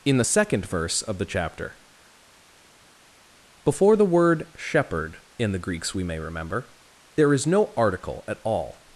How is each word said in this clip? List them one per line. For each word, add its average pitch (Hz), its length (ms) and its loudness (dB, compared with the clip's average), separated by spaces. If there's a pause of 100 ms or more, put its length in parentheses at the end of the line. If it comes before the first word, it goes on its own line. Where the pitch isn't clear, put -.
In 139 140 4
the 120 80 2
second 170 420 0
verse 82 360 -4
of 101 160 -8
the 95 80 -4
chapter, - 520 -8 (1900)
before 196 320 4
the 208 80 6
word" 170 500 4
Shepherd," 82 640 -4 (180)
in 107 140 0
the 95 80 -2
Greeks 87 340 -6
we 95 120 -4
may 80 160 -6
remember, 82 580 -8 (380)
there 147 180 4
is 139 140 0
no 202 280 2
article 95 520 -2
at 104 160 -8
all. 85 400 -4 (120)